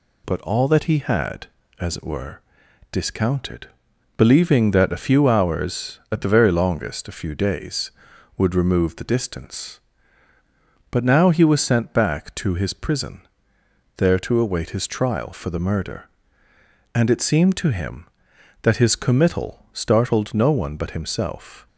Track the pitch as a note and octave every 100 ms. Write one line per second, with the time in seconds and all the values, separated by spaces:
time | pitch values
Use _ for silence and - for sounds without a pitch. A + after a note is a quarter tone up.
0 | _ _ - F#2 - A2 C#3 D#3 - D3+
1 | - G2 B1 - - _ _ _ F2 -
2 | - C#2+ C#2 - _ _ _ _ _ G2
3 | - - A3 C#3+ - - - _ _ _
4 | _ - A2+ C#3+ F3 C3 G#2+ F#2+ F#2+ -
5 | - C3+ C#3+ A2 F2 D#2+ E2+ - - -
6 | _ G#2+ G2 A2 A2 E2+ F#2 D#2+ - -
7 | - - D#2+ D2 G2+ E2+ - - - _
8 | - - _ - F#2+ F2+ F2 F2+ E2 -
9 | - B2 - C2 C2+ - - - _ _
10 | _ _ _ _ _ _ _ _ _ B2
11 | A#2+ C#3 F3+ E3 D#3+ D3 - B2 - A#2+
12 | G2+ D2+ - - G2+ F2+ G2 - - C#3+
13 | - - _ _ _ _ _ _ _ -
14 | F#2+ F#2 - A#2+ A2+ F2+ E2 G2 - -
15 | B2+ F#2 A1 - F#2 E2 F2+ G2+ F2 A#1
16 | - _ _ _ _ _ _ _ _ A#2+
17 | A2+ A#2 - D3+ F#3 F#3 E3+ F2+ C2 B1+
18 | - _ _ _ _ _ A2+ G#2 A#2 -
19 | - B2 E3 - B1 - _ - - A2
20 | A#2+ A2 G#2+ G#2+ B2+ C#3+ D2 D#2 E2 E2+
21 | D2+ - G2 - - - _